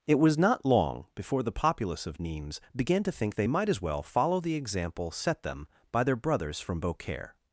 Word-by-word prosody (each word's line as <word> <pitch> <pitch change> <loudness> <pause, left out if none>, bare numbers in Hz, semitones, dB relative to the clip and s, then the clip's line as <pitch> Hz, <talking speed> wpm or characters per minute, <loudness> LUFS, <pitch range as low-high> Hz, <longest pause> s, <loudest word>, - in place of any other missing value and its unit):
It 150 - +7
was 155 -1 +7
not 185 -2 +4
long 85 - +4
before - - -2
the - - -2
populace - - 0
of - - -9
Nimes 75 -3 -7 0.2
began 180 +9 +2
to 190 - -1
think 105 - -3
they 105 -1 +1
might 200 - +1
as 100 - +2
well 75 -4 -3
follow 175 - +2
the 165 -2 -2
example 90 - -4
set - - -2
them 70 +3 -7 0.2
by 120 +1 +3
their 135 -1 +3
brothers 125 - -1
from 90 -4 -5
Beaucaire. 85 0 -6
110 Hz, 205 wpm, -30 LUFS, -, 0.2 s, It